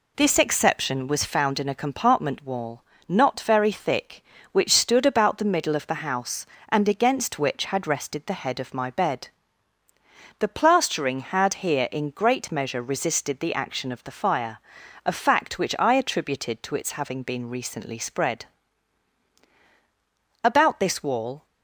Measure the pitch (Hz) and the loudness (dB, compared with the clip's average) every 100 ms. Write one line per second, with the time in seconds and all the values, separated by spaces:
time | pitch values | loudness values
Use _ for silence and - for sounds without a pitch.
0 | _ - 285 - - - 202 - - 135 | _ 2 4 4 2 4 2 2 -2 -2
1 | 131 147 - 160 143 139 139 135 151 - | -2 -2 0 0 0 0 -4 -4 -6 0
2 | 233 254 151 135 139 123 117 117 _ _ | 2 4 0 -6 -6 -6 -8 -12 _ _
3 | - 190 269 - - 220 208 202 - 123 | -2 4 4 2 2 4 4 -2 -2 -2
4 | _ - _ - - 190 - - - 240 | _ -20 _ -20 -2 -2 4 2 4 4
5 | 277 240 208 - 208 175 156 151 - 156 | 4 4 2 2 -2 0 0 -4 -2 -6
6 | 151 123 - - - - - 208 208 202 | -4 -4 -4 -10 -10 -20 0 2 2 4
7 | 240 269 240 - 143 - - 190 160 143 | 2 2 -4 0 -2 -2 -4 -4 -2 -4
8 | - 151 - 185 135 127 127 135 127 123 | -4 -8 -6 -6 -4 -6 -6 -6 -4 0
9 | 175 127 - _ _ _ _ _ _ _ | 0 -2 -10 _ _ _ _ _ _ _
10 | _ - - _ - - 311 349 - - | _ -20 -20 _ -6 4 6 6 4 -2
11 | 135 131 127 190 196 - 185 139 123 151 | -2 -2 -2 0 0 0 0 0 0 -2
12 | 147 - 220 262 - 156 135 127 120 139 | -6 0 2 2 -2 -4 -4 -6 -4 -2
13 | 170 - - 135 165 - - - 131 123 | -2 -2 -4 -4 -4 -4 -4 -6 -6 -8
14 | - - 190 147 113 110 _ - - - | -12 -2 0 0 -2 -10 _ -20 -20 -6
15 | - - - 233 - - 151 - 208 269 | -4 0 2 2 0 -6 -4 0 2 2
16 | 262 - 151 139 - 113 - 147 - - | 0 -4 -4 -6 -6 -8 -6 -6 -6 -6
17 | 143 131 127 123 120 123 120 117 113 113 | -6 -6 -6 -6 -6 -8 -8 -10 -10 -10
18 | - - 147 113 - _ _ _ _ _ | -8 -2 -2 -2 -12 _ _ _ _ _
19 | _ _ _ _ _ _ _ _ _ _ | _ _ _ _ _ _ _ _ _ _
20 | _ _ _ _ - 277 311 - 175 - | _ _ _ _ 2 6 4 2 -2 -2
21 | 147 123 113 143 _ _ | -2 -2 -4 -10 _ _